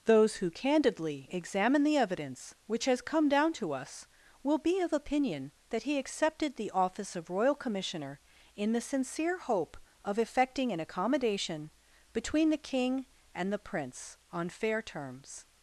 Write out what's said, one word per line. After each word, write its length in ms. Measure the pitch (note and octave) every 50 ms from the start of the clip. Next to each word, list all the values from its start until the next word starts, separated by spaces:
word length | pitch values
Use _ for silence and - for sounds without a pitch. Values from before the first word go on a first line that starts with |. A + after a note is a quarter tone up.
| _
Those 320 | - A3+ A3 A3 G#3+ -
who 120 | - G3 E3+
candidly 800 | - - - C4+ D4 D#4 C#4 A#3+ F#3+ - D#3+ D#3 D3 C#3 C3+ -
examine 540 | - F3+ E3 - - G3 G3 A#3+ C#4 D4+
the 140 | C#4+ D4+ D4+
evidence 580 | C#4+ A#3+ F#3 F#3 E3 D3+ C3+ B2+ - - - - _ _
which 180 | - G#3+ A3+ -
has 160 | C4+ B3+ B3
come 280 | - - C#4+ D#4+ D#4 C#4
down 240 | C#4+ C#4 D4+ E4 D#4
to 180 | - A3 D#3+
us 340 | C#3 C3 - - - - - _ _ _ _ - - _ -
will 140 | C4+ D4+ D4
be 220 | - E4 F4+ G4
of 120 | F4+ D#4+
opinion 580 | D#4+ C#4+ - - C#4 D4+ C#4+ A#3+ D#3+ C#3 C3 D3 _ _ _ _
that 120 | - A3+
he 160 | - C#4 D4+ C#4
accepted 560 | C4 - - - D#4 D#4 - - D#4 D4 B3
the 160 | - G#3+ F3+
office 460 | - F#3+ F#3 F#3 - - G3+ - -
of 120 | F3+ E3 -
royal 280 | F3 F#3+ A3+ C#4 D4
Commissioner 640 | - - B3+ G3+ F#3+ F3+ - - D#3+ C#3+ C#3 C#3+ - _ _ _ - - - _
in 160 | - G#3 A3
the 100 | A3+ A#3
sincere 580 | A#3 - - C4+ B3+ - - - D#4 E4+ F#4 F4
hope 380 | - - A#3 F#3 D3+ - - - - _ _ _ -
of 120 | G3 G3+
effecting 540 | A3 A3+ - - C4 B3+ B3+ - C#4 C4 A#3+
an 80 | F#3+ D#3+
accommodation 920 | D#3+ - - F#3 F#3 A3+ C#4+ C#4+ B3+ A3+ G3+ F#3+ - - E3+ D3+ D3+ D#3 _ _ _ _ _ _ _ _
between 380 | _ A3+ - - - D4+ D#4+ D#4
the 60 | D#4
King 500 | D4+ - - - B3+ B3 B3+ B3+ C4+ B3+ _ _ _ _ - _
and 180 | - F#3+ G3
the 60 | G#3 G3+
Prince 600 | _ - - E3+ C#3 B2+ - - - - - _ _ _
on 180 | - F3 E3+ F3
fair 320 | - - - A3 A3 A3
terms. 680 | A3 - - E3+ C#3+ C3+ B2 C3 C#3+ - - - - _ _ _